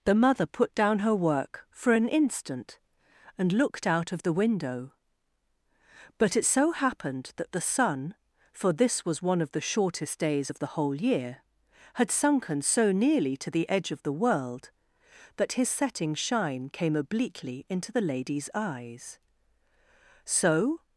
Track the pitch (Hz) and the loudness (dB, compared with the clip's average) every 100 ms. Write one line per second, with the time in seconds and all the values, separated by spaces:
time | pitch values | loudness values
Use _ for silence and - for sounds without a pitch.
0 | - 208 254 269 165 - 240 - 208 214 | 4 6 6 4 -2 0 0 2 2 2
1 | 214 214 165 143 - - - - 254 220 | 2 2 2 0 -4 -12 -20 -4 2 4
2 | 233 311 285 - - 127 - - _ _ | 4 4 2 0 -8 -8 -10 -20 _ _
3 | _ _ - - 185 208 294 - 196 165 | _ _ -20 -2 2 2 0 0 0 0
4 | 170 175 180 165 226 208 139 123 131 _ | -2 -4 -2 2 2 0 -2 -6 -10 _
5 | _ _ _ _ _ _ _ _ _ - | _ _ _ _ _ _ _ _ _ -20
6 | - _ 208 233 - 262 311 320 269 - | -20 _ 2 2 2 2 2 2 -2 -2
7 | 151 131 - - - 180 - - 233 139 | -6 -6 -8 -10 -6 -4 -2 0 0 0
8 | 147 - _ _ _ - 190 156 - - | -6 -12 _ _ _ -2 0 4 2 2
9 | - 151 180 180 156 156 - 226 190 - | -4 -2 0 0 0 -4 -2 0 0 -2
10 | 156 - 156 143 139 - 143 - 143 139 | -8 -2 -2 0 -4 -6 -6 -2 -2 0
11 | 240 190 123 127 _ _ _ _ - - | 0 0 -4 -12 _ _ _ _ -14 -2
12 | 240 - 294 285 - 147 - - 214 190 | 0 2 2 2 0 -2 0 2 4 4
13 | 262 302 139 135 - 165 165 196 - 147 | 4 2 0 -2 -2 -2 0 -2 -2 -6
14 | 151 143 147 147 127 123 - _ _ _ | -4 0 2 2 -2 -10 -16 _ _ _
15 | _ - - - 202 - 247 - 277 - | _ -20 -20 -2 -2 0 -2 0 -2 -2
16 | 160 151 - 240 165 127 131 - 165 151 | -4 -2 -2 0 0 -4 -8 -2 0 0
17 | 143 220 254 - 131 127 - 185 - 240 | 0 -2 -2 -4 -10 -10 -6 -6 -2 -2
18 | 185 131 131 147 - 202 214 127 120 117 | 0 -2 -2 -6 -4 -6 -6 -8 -12 -16
19 | - - _ _ _ _ _ _ _ _ | -18 -20 _ _ _ _ _ _ _ _
20 | _ _ - - 180 156 233 330 _ | _ _ -4 2 4 4 2 -2 _